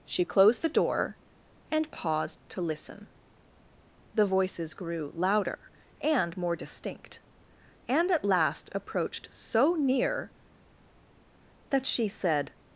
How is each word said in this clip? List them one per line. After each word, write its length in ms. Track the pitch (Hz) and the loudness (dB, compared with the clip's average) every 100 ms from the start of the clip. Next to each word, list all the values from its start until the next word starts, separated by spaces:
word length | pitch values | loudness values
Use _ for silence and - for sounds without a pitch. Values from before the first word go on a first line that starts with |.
She 200 | - - | -4 -2
closed 380 | 170 202 196 240 | 2 6 6 6
the 160 | 311 233 | 2 2
door, 400 | 165 127 - - - - - - - | 2 0 -2 -6 -20 -20 -20 -20 -4
and 200 | 311 311 | -2 -2
paused 560 | - 165 156 160 - - | -4 -2 0 -2 -8 -8
to 100 | - | -4
listen. 480 | 170 151 - - - - - - - - - - - - - | -2 -2 -6 -10 -18 -20 -20 -20 -20 -20 -20 -20 -20 -20 -4
The 100 | 214 | 0
voices 480 | 202 190 185 - 160 | 2 4 2 0 -4
grew 380 | - 170 170 151 | -4 -4 -4 -6
louder, 460 | 165 185 208 - - - - - - | -2 2 2 0 -6 -14 -20 -20 -4
and 360 | 302 277 170 175 | 0 0 0 -2
more 180 | 175 | -2
distinct, 640 | 165 160 - 196 - - - - - - - - - - | -2 -4 -6 -6 -10 -14 -14 -14 -20 -20 -20 -20 -16 -2
and 240 | 277 359 | 0 2
at 140 | 370 | 0
last 440 | 202 180 151 139 - | 2 2 2 -2 -6
approached 600 | 202 - 180 160 - - | -8 -4 -4 -4 -6 -10
so 420 | - - 220 294 | -6 0 2 2
near, 560 | 349 269 262 139 110 190 - - - - _ - - - - - - - - - | 2 0 0 0 -2 -6 -16 -20 -20 -20 _ -20 -20 -20 -20 -20 -20 -20 -20 -2
that 160 | 269 269 | -2 0
she 220 | - 214 | 0 0
said. 440 | - 180 151 143 - _ | 2 2 2 -2 -10 _